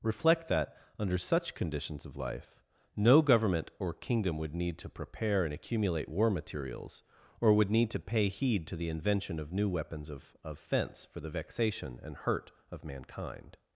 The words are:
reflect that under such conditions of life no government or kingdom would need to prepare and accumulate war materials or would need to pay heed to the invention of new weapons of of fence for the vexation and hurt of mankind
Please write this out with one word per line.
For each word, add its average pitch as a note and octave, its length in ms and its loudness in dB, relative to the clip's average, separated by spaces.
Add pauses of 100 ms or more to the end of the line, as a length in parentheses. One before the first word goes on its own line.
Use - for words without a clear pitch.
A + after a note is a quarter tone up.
reflect D#3+ 460 2
that D#2+ 280 0 (220)
under F2+ 200 0
such - 360 0
conditions D2 540 -4
of C#2 100 -10
life B1 460 -8 (320)
no A#2+ 260 8
government A2 560 2
or F2 160 -2
kingdom F#2+ 460 0
would D#2 160 -6
need F2 240 -2
to - 100 -10
prepare G2 560 -2
and D2+ 80 -2
accumulate F2+ 560 -2
war G#2 220 2
materials C2+ 720 -6 (360)
or A2 140 6
would G#2 160 6
need A2+ 220 4
to F#2+ 80 -2
pay G#2+ 280 0
heed G2+ 400 0
to - 80 -4
the E2 140 -2
invention E2+ 500 0
of D2+ 120 -6
new G2+ 180 2
weapons D#2 400 -4
of C#2+ 340 -12
of D#2 140 -8
fence - 480 -4
for - 140 -12
the D#2 100 -6
vexation D#2+ 720 -2
and D#2 160 -10
hurt - 340 -2 (200)
of D2+ 120 -10
mankind C2+ 760 -10 (180)